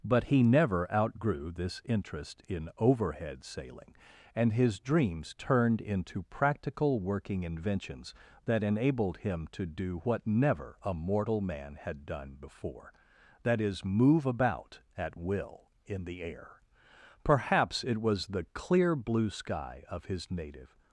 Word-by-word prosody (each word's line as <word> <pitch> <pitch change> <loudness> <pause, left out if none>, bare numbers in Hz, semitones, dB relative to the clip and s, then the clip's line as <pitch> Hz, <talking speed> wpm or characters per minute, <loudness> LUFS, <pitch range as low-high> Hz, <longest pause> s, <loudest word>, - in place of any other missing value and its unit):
But 125 -2 +3
he 135 -3 +6
never 115 - +5
outgrew 105 -6 0
this 90 +1 -6
interest 110 -6 -4
in 85 -3 -6
overhead 110 - +1
sailing, 65 -1 -13 0.4
and 115 0 +3
his 120 -4 +3
dreams 120 - 0
turned 120 -4 +3
into 100 -1 -4
practical 140 - +1
working 100 0 -3
inventions 85 +4 -5 0.3
that 115 -2 +2
enabled 105 - +1
him 85 -7 -4
to 100 - -5
do 90 +1 -6
what 115 +5 -1
never 120 +6 +1
a 100 - -2
mortal 105 +6 0
man 75 -7 -6
had 75 -1 -10
done 70 -5 -9
before 70 +1 -13 0.5
that 120 -2 +2
is, 100 -3 -2
move 130 +11 +6
about 125 -3 0 0.2
at - - -5
will 95 +3 -6
in 100 -3 -7
the 90 0 -10
air. 85 -1 -11 0.6
Perhaps - - +4
it 115 -3 -1
was 105 -6 +1
the 95 -4 -4
clear 180 -2 +3
blue 115 -3 0
sky 65 -8 -7
of - - -9
his 90 -4 -6
native 75 -8 -9
100 Hz, 140 wpm, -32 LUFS, 85-115 Hz, 0.6 s, he